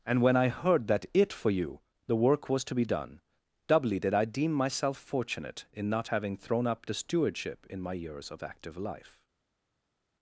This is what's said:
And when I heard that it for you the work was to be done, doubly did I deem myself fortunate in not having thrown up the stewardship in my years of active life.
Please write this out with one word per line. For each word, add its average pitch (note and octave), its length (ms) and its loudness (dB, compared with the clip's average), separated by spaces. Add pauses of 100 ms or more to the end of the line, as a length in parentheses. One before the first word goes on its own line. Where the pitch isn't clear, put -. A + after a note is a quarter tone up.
And A#2+ 160 2
when B2+ 140 6
I B2+ 140 6
heard C#3+ 380 2
that G#2 260 2
it G3 180 4
for - 200 0
you D#2+ 280 -2 (280)
the A#2 80 2
work B2+ 340 2
was C3+ 160 0
to B2+ 100 -6
be B2 100 2
done, D#2 360 -4 (460)
doubly B2+ 320 2
did G2 140 2
I G#2 120 4
deem C3 260 -2
myself C#3 460 -2
fortunate - 760 -6
in G#2 180 -4
not A2 200 -2
having G2+ 300 -2
thrown A#2+ 280 -2
up A#2 200 -4
the G#2+ 80 -6
stewardship A2+ 760 -2
in F#2+ 120 -8
my F2+ 120 -6
years D#2 380 -10
of D2 100 -12
active D#2 360 -12
life. F#2 440 -10 (1000)